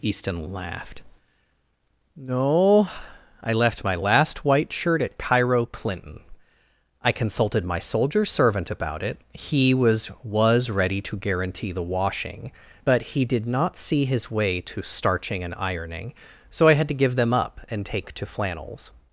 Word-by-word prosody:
Easton 95 -5 -2
laughed. 90 -3 -10 1.1
"No, 165 +11 +3 0.5
I 115 - -1
left 115 -1 +1
my 95 -2 0
last 140 - +3
white 140 +2 +3
shirt 165 -3 0
at - - -4
Cairo, 125 -1 +2
Clinton. - - -9 0.8
I - - +3
consulted 110 -1 0
my 85 -1 -3
soldier 140 - +2
servant 115 - +2
about - - -6
it. - - -5
He 130 -3 +2
was 115 -4 +2
was 115 +2 +3
ready 95 -1 0
to 105 - -5
guarantee 95 +1 -3
the 90 0 -5
washing, 95 +3 -4 0.3
but 125 -3 +3
he 135 -3 +1
did 120 -2 -2
not 135 +9 -1
see 145 -3 +3
his 130 -5 -1
way 100 -5 0
to - - -8
starching 95 -2 +1
and 85 -1 -8
ironing; 90 - -6 0.4
so 160 - +4
I - - +10
had 155 0 +1
to 150 - -2
give 135 -2 +1
them 120 -1 +2
up 125 - -1
and 105 -3 -6
take - - -6
to - - -6
flannels. - - -6
115 Hz, 155 wpm, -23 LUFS, 95-130 Hz, 1.1 s, I